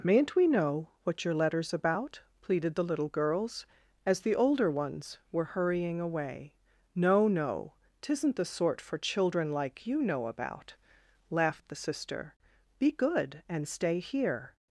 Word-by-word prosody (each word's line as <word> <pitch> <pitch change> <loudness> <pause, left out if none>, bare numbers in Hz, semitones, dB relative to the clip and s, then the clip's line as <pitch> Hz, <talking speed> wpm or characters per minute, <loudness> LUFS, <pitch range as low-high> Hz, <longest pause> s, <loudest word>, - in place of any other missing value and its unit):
mayn't 230 +11 +5
we 365 -1 +7
know 160 - +2
what 175 -1 -2
your 170 - +1
letter's 160 +1 +1
about?" 170 - -1 0.2
pleaded 170 -4 0
the 180 - +1
little 155 -3 -1
girls 160 +10 -1 0.4
as 190 -1 +2
the 220 - +2
older 250 - +4
ones 145 0 -5
were 165 0 0
hurrying 175 -1 -1
away. 150 -4 -5 0.4
"No, 190 +4 +6
no! 170 -8 -1 0.3
tisn't 290 -2 +1
the 185 - 0
sort 170 0 0
for 160 - -6
children 175 -2 +1
like 145 - -4
you 275 +6 0
know 140 - 0
about," 115 - -8 0.5
laughed 160 -1 +1
the - - -11
sister. - - -6 0.5
"Be 290 +2 +5
good 260 - 0
and 155 -4 -4
stay 170 +2 0
here. 255 +8 -2
170 Hz, 150 wpm, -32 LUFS, 155-215 Hz, 0.5 s, we